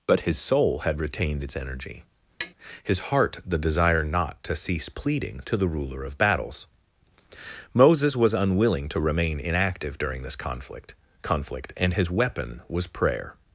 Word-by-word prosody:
But - - +5
his - - -1
soul - - +3
had 75 0 -2
retained 75 -1 -3
its 70 -1 -3
energy, 65 -1 -9 0.8
his 95 -2 +1
heart 135 +8 +1
the 85 -3 -1
desire 80 +1 +3
not 75 0 -2
to - - -2
cease - - +2
pleading 145 -1 -4
to 115 - -1
the 95 -2 +2
Ruler 70 -4 -6
of 70 +1 -10
Battles. - - +1 1.1
Moses 145 +2 +7
was 115 -2 +4
unwilling 95 -6 +2
to 70 - -2
remain 80 0 0
inactive 85 -3 -1
during 65 -3 -4
this 65 - -2
conflict 65 +2 -9 0.3
conflict - - -4
and 90 0 +1
his 90 -4 +2
weapon 90 - -2
was 85 +1 -1
prayer. 90 - -2
85 Hz, 155 wpm, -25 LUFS, 70-95 Hz, 1.1 s, Moses